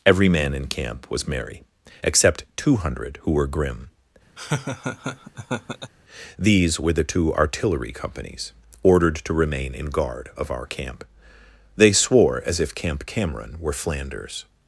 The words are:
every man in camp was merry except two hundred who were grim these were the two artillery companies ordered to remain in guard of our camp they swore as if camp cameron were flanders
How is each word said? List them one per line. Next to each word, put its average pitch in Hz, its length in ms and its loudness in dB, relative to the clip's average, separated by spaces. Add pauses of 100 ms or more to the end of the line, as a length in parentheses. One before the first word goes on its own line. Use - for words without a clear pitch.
every 95 260 6
man 73 260 2
in 69 100 -6
camp 62 460 -8
was 60 160 -4
merry 62 340 -6 (420)
except 85 420 2 (120)
two 143 200 2
hundred 65 440 -6
who 85 120 -2
were 73 120 2
grim 69 440 -4 (2500)
these 90 400 4
were 82 140 0
the 78 100 0
two 80 320 0
artillery 73 560 -2
companies - 600 -12 (280)
ordered 87 360 6
to - 160 -6
remain 69 420 -2
in 71 160 -8
guard 64 440 -4
of 71 140 -6
our 62 160 -8
camp - 380 -12 (720)
they 107 160 8
swore 87 520 4
as - 160 -2
if 76 140 -2
camp 73 320 -4
cameron 65 560 -6
were 78 140 -4
flanders 69 720 -8 (220)